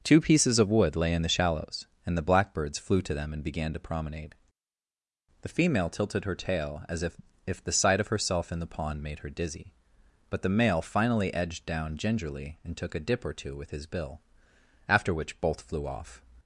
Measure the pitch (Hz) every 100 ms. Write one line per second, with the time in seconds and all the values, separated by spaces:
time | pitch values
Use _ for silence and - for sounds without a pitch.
0 | - 151 - 156 131 117 98 110 85 80
1 | 82 85 82 - 87 78 80 - - _
2 | - 85 78 92 101 - 73 - - 95
3 | 90 73 76 76 76 82 80 71 - 80
4 | 78 78 76 - _ _ _ _ _ _
5 | _ _ _ _ - - 175 120 85 -
6 | 104 101 95 85 - 90 73 73 - 82
7 | 85 - - _ - 92 - - 101 98
8 | 104 107 - 90 - 85 82 - 78 76
9 | 73 73 76 71 85 85 - _ _ _
10 | - _ _ 98 95 101 117 82 - 104
11 | 117 113 95 - 87 82 - 80 78 78
12 | 107 113 80 69 71 80 85 80 87 87
13 | 78 123 78 71 73 69 71 73 76 92
14 | 69 73 _ _ _ _ _ _ - 101
15 | - 80 76 - 82 76 - 78 71 60
16 | - - - -